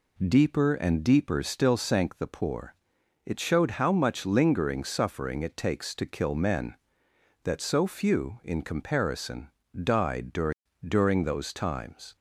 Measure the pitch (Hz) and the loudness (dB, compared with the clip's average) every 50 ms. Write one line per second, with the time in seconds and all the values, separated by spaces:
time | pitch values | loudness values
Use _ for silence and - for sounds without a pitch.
0 | _ _ _ - 92 90 95 135 147 151 - 147 143 143 147 - - 90 85 78 | _ _ _ -4 -2 4 6 4 4 4 2 0 0 0 0 0 0 0 0 2
1 | 78 120 131 147 - - 87 71 - - - - 135 127 123 113 - - - 98 | 4 4 4 4 4 2 -2 -2 -2 -4 -2 0 2 2 2 0 0 0 2 2
2 | 90 80 - _ 80 - - - - 78 64 57 - - _ _ _ _ _ _ | 2 0 -2 _ -10 -10 -6 -6 -4 -4 -4 -6 -10 -14 _ _ _ _ _ _
3 | _ _ _ _ _ - 107 - - - 170 170 170 127 104 - 127 156 190 185 | _ _ _ _ _ -8 -8 -6 -2 2 2 2 2 2 0 -2 0 2 2 2
4 | 143 120 - - - 95 98 120 156 165 139 95 78 69 69 67 67 - - - | 2 2 0 -2 -2 2 4 4 6 4 4 2 0 0 -2 -4 -6 -6 -2 -2
5 | 120 98 - - 69 64 64 71 80 80 _ - - 98 73 - - - - - | -2 -2 -2 -6 -6 -4 -4 -4 -6 -6 _ -4 -2 -2 -2 -4 -6 -12 -6 -8
6 | 98 - - - 87 76 71 76 87 104 98 69 62 57 55 _ _ _ _ _ | -8 -8 -4 -4 -2 -2 0 0 2 2 0 0 -2 -6 -10 _ _ _ _ _
7 | _ _ _ _ _ _ _ _ _ 175 165 - - - - 143 180 190 - - | _ _ _ _ _ _ _ _ _ -4 -4 -4 -4 0 0 0 0 0 -2 -2
8 | - 208 190 87 67 69 107 - - - 85 80 - - 85 73 - - 151 139 | 0 2 2 2 0 -4 -8 -12 -6 -4 -4 -4 -2 -4 -6 -6 -4 -2 -2 0
9 | 107 76 65 - - - 62 62 71 - _ _ _ _ - - 87 120 117 113 | 0 -2 -2 -4 -8 -8 -10 -10 -12 -14 _ _ _ _ -10 -4 0 2 2 2
10 | 95 73 64 62 64 64 - 85 80 78 76 _ _ _ _ _ - 82 104 104 | 2 0 -2 -4 -8 -6 -4 -2 -2 -2 -2 _ _ _ _ _ -6 0 2 4
11 | 98 98 98 95 82 76 73 71 69 - - - 104 87 73 64 57 - - - | 4 4 4 2 2 0 -2 -2 -4 -8 -8 -4 -4 -4 -4 -4 -8 -10 -16 -18
12 | - - - _ | -20 -20 -20 _